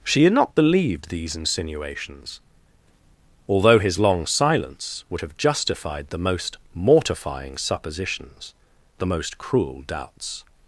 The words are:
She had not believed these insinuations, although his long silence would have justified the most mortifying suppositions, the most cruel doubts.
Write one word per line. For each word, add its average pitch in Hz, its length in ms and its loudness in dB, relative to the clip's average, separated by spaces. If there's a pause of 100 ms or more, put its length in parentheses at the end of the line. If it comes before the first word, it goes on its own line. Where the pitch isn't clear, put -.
She - 200 4
had 185 100 6
not 277 220 2
believed 156 540 2
these 82 260 -6
insinuations, 73 1040 -8 (1040)
although 104 320 6
his 95 200 0
long 95 260 2
silence 113 840 -2
would 90 120 -6
have 78 160 -10
justified 82 760 -2
the 85 80 -6
most 90 400 -2 (160)
mortifying 78 840 2
suppositions, - 960 -6 (440)
the 92 80 -2
most 87 320 -4
cruel 71 500 -2
doubts. - 560 -10 (240)